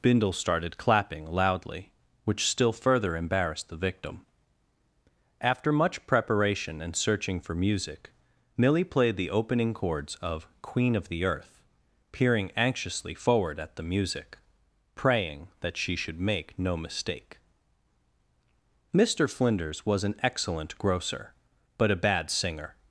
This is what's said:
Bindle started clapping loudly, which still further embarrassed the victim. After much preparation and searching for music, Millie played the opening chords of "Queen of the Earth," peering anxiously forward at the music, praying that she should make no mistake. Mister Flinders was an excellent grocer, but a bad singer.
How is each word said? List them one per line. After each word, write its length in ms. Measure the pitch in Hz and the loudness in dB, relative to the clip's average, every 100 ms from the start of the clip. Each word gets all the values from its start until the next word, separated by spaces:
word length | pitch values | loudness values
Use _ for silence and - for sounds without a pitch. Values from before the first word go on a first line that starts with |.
Bindle 320 | 123 123 104 | 6 6 4
started 440 | 92 - 85 85 - | 0 0 0 -2 -2
clapping 500 | - 107 - 78 78 | 4 4 2 -10 -4
loudly, 640 | 90 95 92 - 85 98 _ _ _ | 2 2 2 -4 -12 -14 _ _ _
which 220 | - 104 - | -2 0 -2
still 260 | - 120 | 2 2
further 420 | - 131 127 101 | 2 2 2 2
embarrassed 540 | 82 85 95 85 76 - | -2 0 0 0 -4 -12
the 60 | |
victim. 500 | 80 92 - 71 113 _ _ _ _ _ _ _ _ _ _ _ _ | -4 -4 -4 -12 -12 _ _ _ _ _ _ _ _ _ _ _ _
After 320 | 120 131 151 | -2 0 2
much 340 | 151 180 - - | 2 2 -2 0
preparation 720 | 123 - 107 101 98 - 80 | 2 4 2 2 0 -4 -8
and 140 | 85 | -6
searching 440 | 85 - 104 - 90 | -2 0 0 0 -4
for 160 | - | -4
music, 560 | 85 95 101 80 73 - _ _ _ _ - | 0 2 0 -4 -12 -18 _ _ _ _ 2
Millie 260 | 123 160 | 4 4
played 340 | 180 139 120 101 | 2 2 2 2
the 120 | 85 | 0
opening 440 | 104 110 123 113 | 0 0 0 0
chords 420 | 107 92 78 73 | 0 -2 -2 -6
of 320 | - 87 80 - _ | -8 -6 -6 -10 _
"Queen 340 | - 123 123 | -4 0 2
of 120 | 110 - | 2 -2
the 180 | 82 | 0
Earth," 360 | 92 80 - _ _ _ _ _ _ | 0 0 -8 _ _ _ _ _ _
peering 400 | - 127 117 95 | 0 4 4 0
anxiously 580 | - 123 - 87 - - | 0 0 0 -8 -8 -10
forward 460 | 82 - 120 85 76 | -2 2 4 2 -4
at 160 | 78 | -10
the 80 | - | -8
music, 540 | 82 95 95 - - - _ _ _ _ _ | -2 0 0 -4 -10 -20 _ _ _ _ _
praying 520 | - 135 120 85 73 87 _ | 0 2 2 0 -8 -16 _
that 160 | 87 - | -8 -6
she 180 | - | -6
should 240 | 87 - 82 | -4 -6 -4
make 380 | 98 98 - - | -2 -2 -6 -4
no 180 | 92 | -2
mistake. 640 | 85 80 - - 82 _ - _ _ _ _ _ _ _ _ _ _ _ _ _ _ _ | -2 -6 -8 -8 -8 _ -20 _ _ _ _ _ _ _ _ _ _ _ _ _ _ _
Mister 340 | 175 226 - 147 | 2 2 2 -2
Flinders 580 | - 123 104 78 76 | 2 2 2 -2 -4
was 180 | - 101 | 0 0
an 120 | 101 104 | 0 -2
excellent 560 | 123 - - 80 78 - | -2 -2 -4 -4 -6 -4
grocer, 560 | 101 90 - - - _ _ _ _ - | -2 0 -4 -10 -12 _ _ _ _ 0
but 140 | 110 | 2
a 120 | 92 | 4
bad 260 | 104 92 80 | 2 0 -2
singer. 460 | - 90 78 76 - _ | -4 -4 -6 -12 -16 _